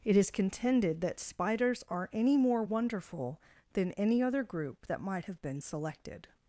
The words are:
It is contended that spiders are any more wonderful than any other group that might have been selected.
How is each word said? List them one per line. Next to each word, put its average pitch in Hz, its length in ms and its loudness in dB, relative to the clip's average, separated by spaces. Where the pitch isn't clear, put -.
It 208 140 6
is 196 140 4
contended 196 680 2
that 175 180 -2
spiders 226 680 0
are 180 240 -4
any 247 260 4
more 240 260 4
wonderful 190 760 -4
than 185 200 0
any 226 300 2
other 254 200 0
group 156 440 -8
that - 140 -4
might 190 240 -6
have 185 160 -12
been 143 200 -6
selected. - 680 -10